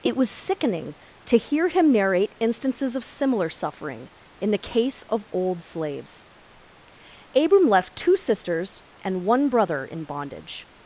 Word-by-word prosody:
It - - 0
was 260 -3 +3
sickening 385 - 0 0.3
to 235 - +6
hear 300 +9 0
him 345 -3 +4
narrate 195 -3 +2
instances 245 +3 -1
of 265 - -4
similar 235 - 0
suffering 145 -5 -6 0.3
in 200 +3 -1
the 205 - +2
case 240 +6 -1
of 220 -1 -2
old 185 -2 -3
slaves. 155 -4 -6 1.1
Abram 335 +5 +6
left 185 -3 +2
two 365 +2 +3
sisters 185 - -1 0.2
and 185 -2 -4
one 245 +8 +3
brother 195 - +1
in 160 +1 -10
bondage. 145 -2 -10
215 Hz, 145 wpm, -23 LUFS, 175-265 Hz, 1.1 s, to